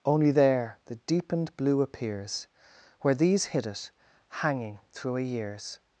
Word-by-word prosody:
Only 150 +1 +5
there 130 -6 +4
the 120 - -10
deepened 165 0 -1
blue 140 +1 +3
appears 105 -7 -5 0.5
Where 140 -1 +4
these 175 +8 +4
hid 135 -7 -2
it, 100 -1 -8 0.4
hanging 120 -9 -3
through 125 -1 -5
a - - -1
years. 110 -5 -6
135 Hz, 140 wpm, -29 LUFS, 115-150 Hz, 0.5 s, Only